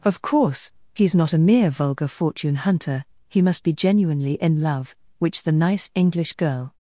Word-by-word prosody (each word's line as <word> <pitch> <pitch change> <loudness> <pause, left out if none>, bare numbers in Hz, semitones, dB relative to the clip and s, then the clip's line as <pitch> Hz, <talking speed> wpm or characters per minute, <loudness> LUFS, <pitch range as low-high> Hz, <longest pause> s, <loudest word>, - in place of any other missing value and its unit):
Of 200 -4 0
course 275 - +1 0.2
he's 200 -5 +3
not 165 -4 +2
a - - +3
mere 200 +5 +5
vulgar 145 0 -2
fortune 150 -1 -3
hunter. 145 -4 -2 0.3
He 195 - +2
must 180 -1 +2
be 170 - +1
genuinely 160 -6 +1
in 160 0 0
love 140 -4 -4 0.2
which 170 -1 0
the 165 - -1
nice 170 +5 +1
English 175 -3 +1
Girl. 135 -5 -4
165 Hz, 175 wpm, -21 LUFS, 145-185 Hz, 0.3 s, mere